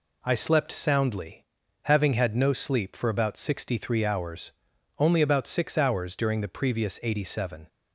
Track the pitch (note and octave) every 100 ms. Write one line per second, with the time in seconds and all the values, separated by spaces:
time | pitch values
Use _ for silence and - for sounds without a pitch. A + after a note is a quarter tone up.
0 | _ _ C3 B2 - D#3 - - - C#3+
1 | C3+ G2+ E2 - _ _ _ _ - D3+
2 | D3 A#2+ A#2+ A2 C3+ C3+ - C3 F#2+ -
3 | A#2+ G#2 G#2+ - - - - A#2+ - A2+
4 | G#2 G2 E2+ E2 - _ _ _ _ -
5 | D#3 E3+ C#3+ C#3+ - - E3 - C#3 G2+
6 | F2+ - A2 A2 G2+ - C3+ A2+ G#2 -
7 | A#2 G#2 F#2+ - F#2 D#2 D#2+ _ _